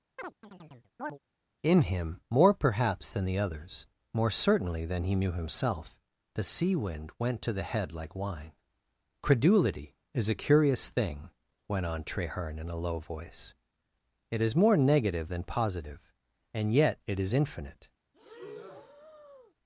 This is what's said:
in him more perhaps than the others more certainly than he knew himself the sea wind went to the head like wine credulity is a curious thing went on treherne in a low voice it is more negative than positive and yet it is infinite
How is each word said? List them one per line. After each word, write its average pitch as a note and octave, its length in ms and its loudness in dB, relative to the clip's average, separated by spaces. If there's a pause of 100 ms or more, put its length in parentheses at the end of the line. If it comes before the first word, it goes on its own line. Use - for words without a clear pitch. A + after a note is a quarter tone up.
(1600)
in E3 200 6
him E2+ 480 -2
more E3 240 6
perhaps A2+ 580 0
than G2 140 0
the F#2 120 0
others E2+ 480 -6 (260)
more A2 200 0
certainly F2 540 0
than F2+ 180 -2
he F#2+ 100 0
knew F#2+ 180 2
himself E2+ 680 -4 (340)
the A2 80 -4
sea F#3 320 0
wind E2+ 460 -4
went A#2+ 220 -2
to A#2 100 -2
the G2 120 -4
head F#2 280 -4
like D#2+ 240 -10
wine F2 380 -6 (680)
credulity A#2+ 720 4 (200)
is A2 160 0
a - 120 -2
curious D3 460 4
thing D#2+ 440 -4 (360)
went F#2+ 180 0
on D#2+ 180 -4
treherne E2 540 -4
in D#2+ 120 -6
a E2+ 100 -4
low E2+ 200 -2
voice - 540 -10 (760)
it A2+ 80 -4
is A2+ 160 0
more G3+ 220 6
negative G#2+ 540 2
than F2 160 -4
positive F2 680 -4 (400)
and G#2+ 220 0
yet C#3 320 2
it G2 120 -2
is F#2+ 140 0
infinite - 560 -4 (1800)